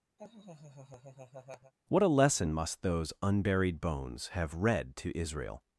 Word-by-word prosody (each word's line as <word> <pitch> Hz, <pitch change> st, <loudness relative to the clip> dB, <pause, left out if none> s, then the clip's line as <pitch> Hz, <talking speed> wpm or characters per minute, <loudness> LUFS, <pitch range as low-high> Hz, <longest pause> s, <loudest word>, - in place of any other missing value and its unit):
What 185 Hz, +5 st, +5 dB
a 190 Hz, -7 st, +6 dB
lesson 135 Hz, -, +5 dB
must 80 Hz, +2 st, -4 dB
those 85 Hz, -4 st, -2 dB
unburied 95 Hz, -4 st, +1 dB
bones 70 Hz, -8 st, -6 dB
have 80 Hz, -2 st, -4 dB
read 85 Hz, -, 0 dB
to -, -, -7 dB
Israel 80 Hz, -2 st, -7 dB
85 Hz, 115 wpm, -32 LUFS, 80-100 Hz, -, a